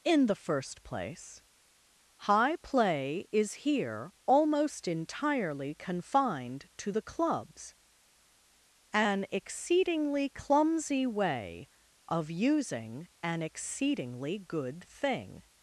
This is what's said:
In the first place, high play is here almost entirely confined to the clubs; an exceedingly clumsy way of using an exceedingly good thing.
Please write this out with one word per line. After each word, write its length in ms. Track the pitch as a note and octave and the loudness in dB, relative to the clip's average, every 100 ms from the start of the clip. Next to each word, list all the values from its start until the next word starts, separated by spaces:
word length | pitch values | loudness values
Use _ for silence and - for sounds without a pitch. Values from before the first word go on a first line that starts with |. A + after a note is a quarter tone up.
In 220 | - D#4+ | 4 6
the 100 | B3 | 6
first 460 | F#3+ - C#3+ - - | 2 0 -2 -2 -14
place, 600 | - A2+ F2 - - - _ _ _ _ _ _ _ _ | -8 -6 -6 -8 -16 -20 _ _ _ _ _ _ _ _
high 380 | - G#3 B3+ F4 | 4 4 4 0
play 720 | - C4+ G#3 D3 C3+ E3 - | 0 4 4 2 -2 -4 0
is 220 | G#3+ G#3+ | 0 0
here 580 | - C#4+ C#4 C3+ G#2+ D3 _ | -2 0 0 0 -6 -10 _
almost 640 | - C4+ D#4 D4 D4 - - | 4 6 6 2 0 -2 -4
entirely 880 | E3 D#3+ - D4 C#4+ F3+ C#3 C#3 | -2 -4 -4 0 0 -2 -4 -6
confined 960 | D3+ - F3+ - C#4 C4+ D3 B2 C3+ - - | -8 -6 -6 2 2 2 -2 -6 -10 -12 -10
to 140 | G#3+ | -4
the 120 | G#3+ | -4
clubs; 760 | - - E4 D3+ - - - _ _ _ _ _ _ _ _ _ _ _ _ | -6 -2 0 0 -6 -18 -20 _ _ _ _ _ _ _ _ _ _ _ _
an 340 | G#3+ G#3+ G3 F#3+ | 2 2 0 -2
exceedingly 1000 | G3 - - - F4 F#4 D#4+ D4 C#4+ C#4 | -6 -6 -12 2 2 4 0 0 0 -2
clumsy 760 | - - C#4+ D#4 E4 - C4+ | -6 2 4 4 2 0 0
way 600 | C4 G#3 F#3 B2+ F#2+ E2+ B2 _ _ _ - | 0 0 0 0 -6 -12 -16 _ _ _ -4
of 240 | E3 D#3 | -4 -2
using 800 | E3 B3 D4+ C4 B2 A2 A#2+ F3+ _ | 0 2 2 0 -6 -6 -10 -12 _
an 200 | E3+ E3 | -4 -4
exceedingly 960 | D#3+ - - - C#4 C#4+ B2+ B2 C#3 G3+ | -6 -8 -10 -2 -2 -2 -4 -6 -6 -6
good 460 | F3+ D#3+ B2+ D#3+ | -4 -4 -4 -8
thing. 580 | - - C#4+ G3+ G2 G2+ - _ | -16 -4 -2 -2 -6 -16 -20 _